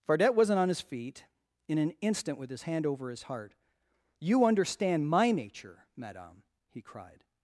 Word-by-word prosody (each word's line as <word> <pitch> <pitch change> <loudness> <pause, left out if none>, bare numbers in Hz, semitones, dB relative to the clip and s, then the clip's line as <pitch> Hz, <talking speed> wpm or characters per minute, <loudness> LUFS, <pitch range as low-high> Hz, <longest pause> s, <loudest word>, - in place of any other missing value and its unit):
Fardet 200 +12 +4
wasn't 215 -3 +5
on 185 0 +3
his 180 - -2
feet 130 0 -12 0.4
in 155 - -1
an 155 +1 +1
instant, 190 -9 -2
with 130 -1 -12
his 130 - -11
hand 160 -2 -3
over 135 -3 -4
his 120 -2 -11
heart. 110 -7 -11 0.6
"You 235 +10 +4
understand 185 -7 +1
my 225 +8 +5
nature, 120 - -7
madame," - - -16 0.3
he - - -16
cried. - - -19
160 Hz, 170 wpm, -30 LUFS, 135-205 Hz, 0.6 s, wasn't